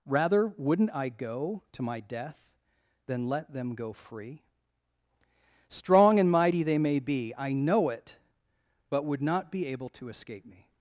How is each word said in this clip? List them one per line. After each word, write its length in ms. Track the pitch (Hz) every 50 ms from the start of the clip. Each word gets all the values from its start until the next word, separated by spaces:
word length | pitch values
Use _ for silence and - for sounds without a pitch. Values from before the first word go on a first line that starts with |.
| _
Rather 420 | 143 139 143 160 170 196 208 214
wouldn't 460 | 220 180 - 131 139 160 180 220 214 -
I 160 | 143 135 131
go 540 | 120 110 131 113 113 127 147 175 220 190 _ _ -
to 80 | -
my 180 | 127 117 117 113
death 520 | 110 104 120 117 127 151 147 _ _ _ _ _ _ _ _ _ _ _ _ _ _
than 220 | - 127 123 123
let 260 | 123 135 151 160 - 135
them 220 | 131 123 123 117
go 180 | 113 117 110 101
free. 500 | - - - 117 110 104 117 147 151 _ _ _ _ _ _ _ _ _ _ _ _ _ _ _ _ _ _ _ _ _ _ _ _ _ _
Strong 500 | - - - - 185 190 202 208 214 208
and 100 | 190 180
mighty 340 | 170 170 170 175 175 170 160
they 140 | 156 156
may 220 | 151 151 147 147 143
be, 340 | 127 135 143 131 117 110 117
I 160 | - 139 135 135
know 360 | 135 139 156 190 226 180 135
it, 280 | 117 113 _ - - _ _ _ _ _ _ _ _ _ _ _ _ _ _ _
but 160 | 143 143 147
would 180 | 151 143 131
not 300 | 139 151 170 185 185 160
be 140 | - 190 170
able 240 | 135 131 123 131 123
to 200 | - - 127 120
escape 360 | 107 - - - 113 98 _
me." 240 | 117 92 92 - _ _ _